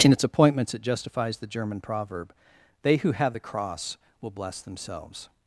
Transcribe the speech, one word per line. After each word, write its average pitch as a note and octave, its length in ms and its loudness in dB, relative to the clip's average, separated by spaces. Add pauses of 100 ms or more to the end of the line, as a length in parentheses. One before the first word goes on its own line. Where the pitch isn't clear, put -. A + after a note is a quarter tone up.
In C#3 80 10
its - 120 6
appointments C#3 500 4
it A2 80 -10
justifies A#2 560 -4
the A2+ 100 -12
German G#2 320 -6
proverb," G2 540 -8 (480)
They D3 160 4
who D#3+ 140 0
have C3 240 0
the A2+ 80 -10
cross G2+ 560 -8 (240)
will A2+ 80 -8
bless G2 320 -10
themselves." F2 680 -14 (160)